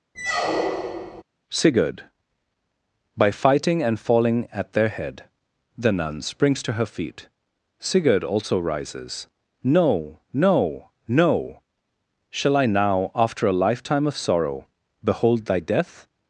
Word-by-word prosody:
Sigurd - - +2 1.1
By 105 -1 +4
fighting 145 - +3
and 115 -5 0
falling 115 +1 +2
at 100 -3 -7
their 110 +1 +3
head. 105 - -9 0.5
The 115 -2 +2
Nun 80 -5 -4
springs 140 - +1
to 130 - -3
her 115 +1 -1
feet. - - -10 0.5
Sigurd 185 -6 +2
also 105 -1 -1
rises. 70 -7 -6 0.3
No! 125 - +2
No! - - +2 0.2
No! - - +2 0.7
Shall 140 -1 +1
I 140 -2 +4
now, 100 -3 +1
after 115 -2 0
a - - +3
lifetime 125 +10 +1
of 145 - -4
sorrow, 70 -6 -1 0.4
behold 115 -2 +1
thy 95 -3 0
death? 80 - -3
110 Hz, 115 wpm, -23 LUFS, 95-130 Hz, 1.1 s, By